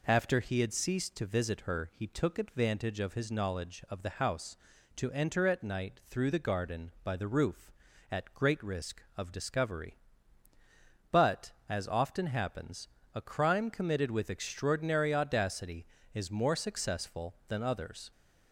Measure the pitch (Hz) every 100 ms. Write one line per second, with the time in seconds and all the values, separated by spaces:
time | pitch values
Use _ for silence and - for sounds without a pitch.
0 | - 117 - 131 - 123 117 - - 185
1 | - - 101 113 113 101 - 85 82 _
2 | 107 - 170 - 208 - 113 104 113 104
3 | 98 - 110 107 98 92 87 90 - 95
4 | 90 - 127 85 - - - - _ -
5 | 127 127 156 180 185 180 107 95 95 -
6 | - 123 131 165 113 92 87 85 82 -
7 | - 92 101 135 127 - - - - -
8 | - 95 - - 139 151 104 92 - -
9 | - - 90 92 - 131 123 82 80 -
10 | - _ _ - - _ - - - _
11 | _ 175 139 95 - - - 104 92 110
12 | 135 - 175 123 92 - - - - _
13 | - 110 - - 151 190 226 - 180 147
14 | 139 110 101 95 - - 139 156 160 156
15 | 151 147 143 120 95 - 90 82 - -
16 | - 110 90 104 123 160 214 - - 85
17 | - - 85 - - 107 123 117 85 -
18 | - _ _ _ _